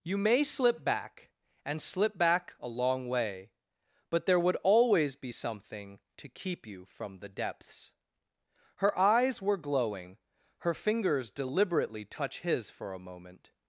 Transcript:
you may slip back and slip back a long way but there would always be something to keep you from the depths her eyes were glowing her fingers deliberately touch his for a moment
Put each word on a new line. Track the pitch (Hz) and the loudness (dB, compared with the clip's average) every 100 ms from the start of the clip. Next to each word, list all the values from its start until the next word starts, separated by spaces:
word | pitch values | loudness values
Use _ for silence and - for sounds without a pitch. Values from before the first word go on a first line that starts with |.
you | 165 196 | -4 0
may | 202 254 | 2 4
slip | 294 - 247 - | 2 2 2 2
back | 139 110 104 - - _ _ _ | 0 -2 -4 -16 -20 _ _ _
and | 139 156 | -6 -4
slip | - 180 214 160 | -2 0 0 4
back | 170 180 - - | 4 4 -2 -10
a | 127 | -6
long | 120 127 131 127 | 0 0 0 0
way | 123 110 95 101 _ _ _ _ _ _ | 0 0 -4 -12 _ _ _ _ _ _
but | 165 | 0
there | - 180 | 4 4
would | 175 170 | 4 2
always | 190 220 240 190 147 | 4 6 6 4 2
be | - 127 | -2 -8
something | - 123 107 _ 104 101 101 _ - | -4 -4 -6 _ -10 -10 -16 _ -20
to | - | -18
keep | - 185 175 110 | -8 -6 -6 -8
you | 95 92 | -14 -14
from | _ 107 95 | _ -10 -8
the | 98 | -12
depths | 98 110 - - - - _ _ _ _ _ _ _ _ _ | -6 -6 -6 -16 -16 -16 _ _ _ _ _ _ _ _ _
her | 202 - | 0 4
eyes | 196 226 262 233 | 4 4 2 -2
were | 196 196 | -2 -2
glowing | 143 139 117 98 90 95 _ _ _ _ | 0 0 0 -4 -10 -18 _ _ _ _
her | 175 | -4
fingers | 160 - 226 190 139 117 | 0 0 0 2 0 -2
deliberately | - 131 151 196 165 120 110 107 | -6 -2 0 2 2 0 -6 -10
touch | - 143 - | -6 -6 -4
his | 175 139 107 | -2 -2 -2
for | - 104 | -10 -8
a | 95 | -8
moment | 92 90 90 92 - _ | -10 -14 -14 -18 -20 _